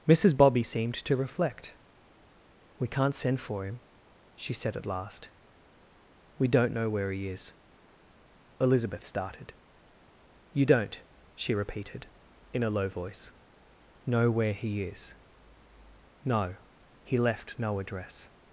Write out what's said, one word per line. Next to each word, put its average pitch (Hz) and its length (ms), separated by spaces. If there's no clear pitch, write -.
Missus 165 260
Bobby 131 300
seemed 117 320
to - 200
reflect. 135 640
"We 127 80
can't 139 260
send 131 260
for 98 280
him," 117 160
she - 180
said 113 240
at 95 120
last, 95 420
"we 135 80
don't 120 260
know 113 160
where 101 220
he 98 160
is." 92 260
Elizabeth 117 460
started. - 480
"You 139 120
don't," 123 380
she - 180
repeated, 104 540
in 123 100
a 113 60
low 101 180
voice, 92 460
"know 120 260
where 110 220
he 104 300
is?" - 320
"No, 104 320
he 127 140
left 120 420
no 107 220
address. - 480